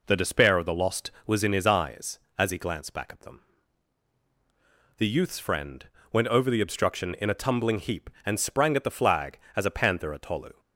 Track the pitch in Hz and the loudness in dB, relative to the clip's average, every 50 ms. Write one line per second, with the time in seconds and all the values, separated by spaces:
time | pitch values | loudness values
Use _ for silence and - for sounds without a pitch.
0 | _ - 101 92 90 - - - 120 104 95 90 80 85 85 87 90 95 - - | _ 0 0 0 0 -2 4 6 6 6 6 4 2 0 0 0 0 -2 -2 -4
1 | _ - _ - _ - 110 104 101 104 98 98 92 107 104 92 80 65 57 - | _ -12 _ -14 _ -2 0 2 2 2 2 2 4 4 4 4 2 -2 -6 -12
2 | - - - _ _ _ _ - 98 95 92 85 - 87 85 76 71 - _ 76 | -12 -12 -12 _ _ _ _ -2 0 0 -2 -6 -6 -6 -6 -6 -10 -10 _ -10
3 | 69 _ - _ - - - - _ _ _ _ _ _ _ _ _ _ _ _ | -12 _ -16 _ -18 -20 -20 -20 _ _ _ _ _ _ _ _ _ _ _ _
4 | _ _ _ _ _ _ _ _ _ _ _ _ _ _ _ _ _ _ _ _ | _ _ _ _ _ _ _ _ _ _ _ _ _ _ _ _ _ _ _ _
5 | 110 104 110 160 185 - - - - - 92 76 71 71 67 - - - _ _ | 0 2 2 0 0 0 -4 -8 -4 -4 -4 -4 -4 -10 -12 -16 -18 -20 _ _
6 | _ _ - 110 117 - 117 123 127 131 120 110 101 - - - - 92 - - | _ _ 0 0 2 4 2 2 4 4 2 0 0 -2 0 0 0 0 0 -2
7 | 92 90 87 - 104 104 98 - - 135 127 120 117 113 110 101 - - 107 80 | -6 -6 -4 -4 -2 -2 -2 -2 -2 -2 0 2 0 0 0 -2 -4 -6 -6 -6
8 | _ - _ - - 101 104 - - - _ 131 143 156 147 139 - 110 - - | _ -16 _ -8 -4 -4 -2 -2 -4 -2 _ 2 2 2 2 0 -2 -4 -4 2
9 | 131 101 87 76 71 - - _ _ - - 107 95 101 - - 123 107 92 85 | 2 2 2 2 -2 -8 -12 _ _ -6 -6 -2 -2 -2 0 2 2 2 2 0
10 | - 78 73 73 - - 87 71 64 - - _ _ _ _ | -4 -8 -8 -8 -6 -6 -6 -6 -6 -12 -20 _ _ _ _